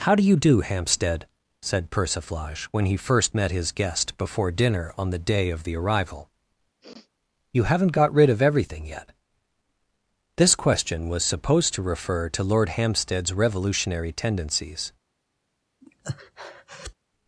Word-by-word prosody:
"How 200 Hz, -, +4 dB
do 205 Hz, -, +4 dB
you 195 Hz, 0 st, +6 dB
do, 140 Hz, -, +5 dB
Hampstead," 85 Hz, -3 st, -1 dB, 0.3 s
said 90 Hz, -5 st, -3 dB
Persiflage 80 Hz, -1 st, -4 dB
when 105 Hz, -3 st, 0 dB
he 95 Hz, 0 st, 0 dB
first 120 Hz, +3 st, +1 dB
met 100 Hz, -4 st, 0 dB
his 90 Hz, -3 st, -2 dB
guest -, -, -2 dB
before 90 Hz, -, -3 dB
dinner 90 Hz, -3 st, -1 dB
on 95 Hz, -1 st, -4 dB
the 90 Hz, -, -5 dB
day 95 Hz, +1 st, 0 dB
of 80 Hz, -1 st, -8 dB
the 85 Hz, -1 st, -6 dB
arrival. 90 Hz, 0 st, -3 dB, 1.2 s
"You 120 Hz, -2 st, +2 dB
haven't 180 Hz, +1 st, +2 dB
got 150 Hz, 0 st, +4 dB
rid 150 Hz, -3 st, +8 dB
of 115 Hz, -, -1 dB
everything 135 Hz, -, +1 dB
yet?" 80 Hz, -, -14 dB, 1.2 s
This 170 Hz, 0 st, +8 dB
question 85 Hz, -, -1 dB
was 85 Hz, 0 st, -2 dB
supposed 150 Hz, -, +2 dB
to 95 Hz, -, -5 dB
refer 85 Hz, -2 st, -4 dB
to 100 Hz, -, -3 dB
Lord 110 Hz, +2 st, +1 dB
Hampstead's 95 Hz, -5 st, -1 dB
revolutionary 95 Hz, -5 st, -1 dB
tendencies. 90 Hz, -5 st, -4 dB
95 Hz, 135 wpm, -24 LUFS, 85-120 Hz, 1.2 s, rid